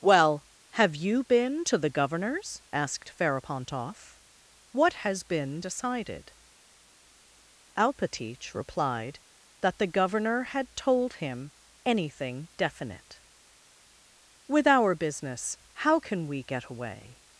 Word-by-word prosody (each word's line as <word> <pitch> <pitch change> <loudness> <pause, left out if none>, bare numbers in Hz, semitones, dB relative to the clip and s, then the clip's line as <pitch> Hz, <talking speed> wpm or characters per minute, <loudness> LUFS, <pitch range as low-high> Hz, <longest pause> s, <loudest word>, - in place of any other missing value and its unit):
Well, 155 -6 +7 0.2
have 205 -9 +5
you 205 - +1
been 250 +6 +3
to 240 -8 +3
the 155 -4 0
Governor's?" 170 - -2
asked - - -2
Ferapóntov. 135 - -4 0.5
"What 320 +8 +5
has 195 -3 -3
been 150 -2 -3
decided?" 220 +5 -5 1.4
Alpátych 130 - -1
replied - - -3 0.4
that 185 -1 +2
the 210 - +2
Governor 220 +7 +2
had 270 0 -4
told 255 -2 +2
him 135 -2 -8 0.3
anything 150 - -2
definite. - - -5 1.3
"With 300 +1 +5
our 230 -10 +7
business, 140 -6 -4 0.2
how 310 +2 +4
can 195 - -5
we 140 -2 -6
get 125 0 -5
away?" 120 -4 -12
185 Hz, 105 wpm, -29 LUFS, -, 1.4 s, Well